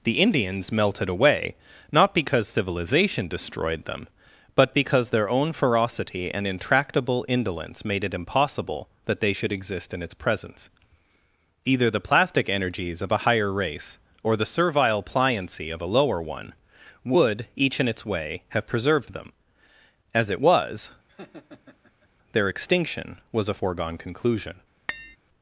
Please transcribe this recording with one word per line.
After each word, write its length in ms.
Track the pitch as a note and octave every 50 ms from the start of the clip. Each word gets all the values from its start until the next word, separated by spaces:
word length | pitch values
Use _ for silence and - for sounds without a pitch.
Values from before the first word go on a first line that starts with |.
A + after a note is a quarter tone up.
| _
The 160 | A2+ A#2 C3+
Indians 520 | F3+ A#3+ G3 C#3 G2+ F#2 F#2+ G2 F#2 -
melted 380 | A2+ A2 G#2+ G#2 G2 - G#2 F#2
away, 460 | F2+ F2+ B2+ D3 A#2+ D#2+ - - - _ _ - - - - -
not 240 | - D3+ F#3 G3 -
because 320 | - - - - A#2+ G#2+
civilization 800 | - - A#2+ G2 F#2+ E2+ F2 E2+ E2+ C3 E3 G3+ G3+ - - G2
destroyed 580 | D#2+ F2+ E2 - - - - E2+ E2 E2 D#2 -
them, 220 | - C#2 - - - _ _ _ - - _ _ _ _
but 180 | - C3+ - -
because 380 | C#3+ C3 - - B2+ A#2+ -
their 180 | - A2 G#2+ G2
own 240 | A#2+ B2+ D3 D#3+ D3
ferocity 760 | - C#3+ B2+ A#2 A2+ A#2 A#2 - - G2+ - - F2+ F2+ F2
and 160 | - G2 G2+
intractable 800 | G2 F#2+ F#2 - - C3+ C3 C#3+ - - D3 B2 B2+ B2 B2+ - -
indolence 560 | B2+ B2+ A#2 G#2 E2+ E2 D#2+ E2+ - - -
made 180 | G#2+ G2+ G2 F#2+
it 100 | F#2+ F#2+
impossible 760 | F2+ E2+ - - C3+ C#3+ C#3+ - - F2 D#2 D#2 C#2+ C#2+ _ _ _ _
that 160 | - G#2 -
they 120 | A2+ G#2 G2
should 180 | - - G#2
exist 420 | G#2 F#2+ F#2+ F#2 G2 F2 - - G#2
in 80 | F2+
its 140 | F2 E2 -
presence. 540 | _ - B2 A2 F#2+ - F2 - - - - _ _ _ _ _ _ _ _ _ _ _ _ _ _ _ _ _ _ _
Either 260 | B2+ C3 B2 B2 A2+
the 100 | G2+ G#2
plastic 480 | - - C#3+ D#3+ F3+ - - C#3+ G#2+ -
energies 520 | G2 G2 F#2+ F2+ F2 - F#2 F2 E2 E2+
of 100 | G2 F#2
a 120 | A2 - -
higher 300 | A#2+ A#2+ A2+ G#2 G2+ F#2+
race 460 | G2+ F#2+ E2 D2 D#2 - - - _ _ _ _ _ -
or 120 | A2 A2+
the 100 | G#2 G#2+
servile 580 | - - E3+ F3 F3 C#3+ D3 C3 A#2 G#2+ G#2 G2
pliancy 680 | - - C3 B2+ C3 B2 G2+ F#2 F2 - - D#2+ D#2
of 120 | D#2+ E2+
a 100 | E2+ F2+
lower 300 | G#2 C3 D3 C3 G2+ E2+
one 320 | E2 D#2 D2 A#1 G#1+ G#1+ - _ _ _ _ - - - - _ _
would, 400 | A#2+ C3 F3 D3 A2+ G#2 G#2+ A#2 - _
each 240 | - C3+ C3+ - -
in 80 | C#3
its 180 | A#2+ A2 - -
way, 360 | A2 F#2+ E2 D#2 D#2 E2 F2+ _ _
have 180 | - A2 -
preserved 460 | - - A#2 A2+ C#3+ D#3 C#3+ A2 - -
them: 180 | - - - _ _ _ _ _ _ _ _ _ _ _ _ _ _ _ _ -
as 180 | A#2 A#2 G2
it 100 | F#2+ -
was, 500 | C3 E3 F3+ A#2+ D2 A#1 F#2 G#2+ - - - _ _ _ _ - G4 _ _ E4 _ _ D4 _ _ - _ _ _ _ _ _ _ _ _ _ _ _
their 160 | - A2+ G2+
extinction 720 | F#2+ - - - - F3+ F3+ E3 - - - - - E2+ - _ _
was 180 | - A2 G2+ G#2
a 60 | G2+
foregone 420 | - - F#2 F2 E2+ E2+ E2 E2+
conclusion. 640 | E2 - F#2+ F2+ - - A#2+ A#2 G#2+ - F2 E2+ - _ _ _ _ _ - - - - - - _ _ _ _ _